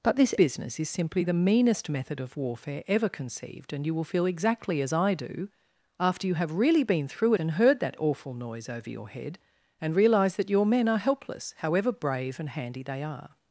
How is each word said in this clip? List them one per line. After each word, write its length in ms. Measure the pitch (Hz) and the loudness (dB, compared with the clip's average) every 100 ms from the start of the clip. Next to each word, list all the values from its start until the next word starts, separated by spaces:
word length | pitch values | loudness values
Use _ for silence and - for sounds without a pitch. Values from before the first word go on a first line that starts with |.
But 120 | 240 | 2
this 180 | 262 262 | 4 2
business 440 | - 156 - 151 - | 6 4 2 -8 -6
is 120 | 156 | -6
simply 340 | - 165 185 | -4 -2 0
the 80 | 175 | 0
meanest 560 | 175 180 226 240 220 - | 2 4 4 4 2 -2
method 320 | 143 - 139 | -6 -4 -8
of 160 | 127 - | -6 -4
warfare 480 | 131 120 - 143 - | -4 -6 -8 -10 -2
ever 220 | 208 214 | 0 0
conceived, 640 | - 127 - - - - | -4 -10 -8 -12 -12 -10
and 140 | 143 151 | -6 -2
you 80 | |
will 100 | 160 | -2
feel 220 | 160 180 180 | -2 0 0
exactly 560 | 170 214 233 - 156 | 2 0 0 -2 -2
as 100 | 135 | 0
I 220 | 160 196 | 2 2
do 340 | 175 127 - 196 _ _ _ _ _ | 0 -4 -8 -10 _ _ _ _ _
after 280 | 180 180 190 | 0 0 -2
you 80 | |
have 180 | 165 165 | 0 0
really 300 | 165 269 330 | 2 4 4
been 260 | 233 170 139 | 4 0 0
through 260 | - 226 208 | 0 2 4
and 140 | 160 | 2
heard 280 | 160 240 269 | 4 4 4
that 180 | 139 - | -2 0
awful 340 | 156 139 139 | 0 0 -6
noise 360 | 120 120 113 113 | -8 -8 -8 -8
over 200 | 117 113 | -8 -8
your 200 | 113 110 | -10 -10
head 280 | 123 127 170 _ _ _ _ | -10 -10 -12 _ _ _ _
and 140 | 160 | 0
realize 420 | 165 220 214 190 - | 4 6 6 4 0
that 120 | 196 | 0
your 160 | 202 | 2
men 220 | 208 247 226 | 4 4 2
are 120 | 220 | 2
helpless, 540 | 214 277 - - - - | 0 -2 -6 -10 -12 -6
however 320 | 160 175 220 | 0 0 0
brave 480 | 214 147 131 131 131 | -2 -4 -2 -4 -6
and 120 | 151 | -8
handy 320 | 151 123 127 | -6 -8 -8
they 200 | 131 135 | -8 -8
are. 340 | 151 139 143 _ _ | -8 -10 -14 _ _